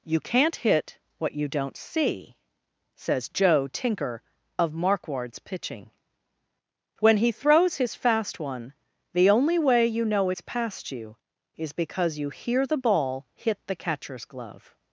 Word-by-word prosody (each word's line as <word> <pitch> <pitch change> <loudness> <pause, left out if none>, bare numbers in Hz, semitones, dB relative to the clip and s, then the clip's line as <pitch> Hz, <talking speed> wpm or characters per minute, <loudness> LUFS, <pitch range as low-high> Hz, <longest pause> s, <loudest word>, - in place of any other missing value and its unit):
"You 160 0 0
can't 275 - +3
hit 210 -10 +1 0.2
what 155 - -2
you 150 0 -2
don't 140 -1 -4
see," 295 - -2 0.6
says 125 - -2
"Joe" 160 -8 +4
Tinker 140 - -3 0.3
of 165 -3 +1
Marquard's 160 -9 -2
pitching. 185 -2 -9 1.1
"When 220 0 +6
he 235 +3 +3
throws 305 - +4
his 250 -4 0
fast 220 -6 0
one, 130 -4 -7 0.4
the 180 +2 +6
only 285 +12 +4
way 250 -6 +5
you 230 0 0
know 200 -4 +1
it's 185 -1 -3
past 230 - -5
you 110 -3 -10 0.4
is 155 -2 -6
because 170 -1 -2
you 145 -1 -3
hear 245 - -1
the 310 +3 0
ball 145 - 0
hit 220 -3 -2
the 195 - -2
catcher's 145 -7 -6
glove." 125 -5 -14
185 Hz, 150 wpm, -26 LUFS, 145-235 Hz, 1.1 s, When